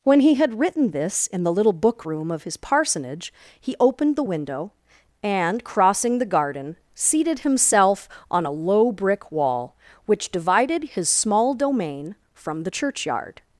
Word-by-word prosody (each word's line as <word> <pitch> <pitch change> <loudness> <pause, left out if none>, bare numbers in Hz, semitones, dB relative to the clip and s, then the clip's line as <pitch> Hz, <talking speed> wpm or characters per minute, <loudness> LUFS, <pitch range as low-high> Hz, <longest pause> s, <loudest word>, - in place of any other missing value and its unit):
When 280 +1 +6
he 300 +1 +6
had 265 -6 0
written 310 - +1
this 155 +5 -1
in 185 -2 -5
the 170 -1 +1
little 210 +3 +3
book 225 +6 0
room 160 +1 -6
of 160 -1 -7
his 170 -3 -7
parsonage 170 - -2 0.3
he 260 - -7
opened 270 +4 +3
the 300 - -1
window, 160 - -6 0.5
and, 195 +2 -1
crossing 200 +5 +2
the 255 - -1
garden, 145 -3 -2 0.2
seated 320 -2 +2
himself 215 -8 +4 0.2
on 175 -1 0
a 140 - -5
low 200 +10 +2
brick 195 -3 -3
wall, 130 -5 -2 0.3
which 210 -1 0
divided 230 - +1
his 195 - -2
small 220 +5 +3
domain 190 - -3 0.2
from 160 0 -9
the 185 - -6
churchyard. 280 +7 -5
200 Hz, 160 wpm, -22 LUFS, 160-260 Hz, 0.5 s, When